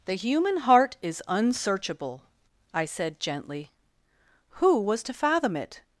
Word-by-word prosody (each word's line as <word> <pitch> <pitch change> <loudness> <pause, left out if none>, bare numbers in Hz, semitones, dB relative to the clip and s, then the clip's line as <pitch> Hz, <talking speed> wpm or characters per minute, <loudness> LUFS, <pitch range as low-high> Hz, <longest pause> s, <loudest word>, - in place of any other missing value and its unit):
"The 185 - -3
human 315 - 0
heart 255 -3 +6
is 165 -1 -6
unsearchable," 185 - -2 0.5
I 165 0 0
said 160 0 -6
gently. 145 -1 -7 0.8
"Who 365 -4 +4
was 215 +2 -1
to 260 +3 -7
fathom 300 +5 +1
it?" - - -9
200 Hz, 130 wpm, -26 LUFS, 160-260 Hz, 0.8 s, heart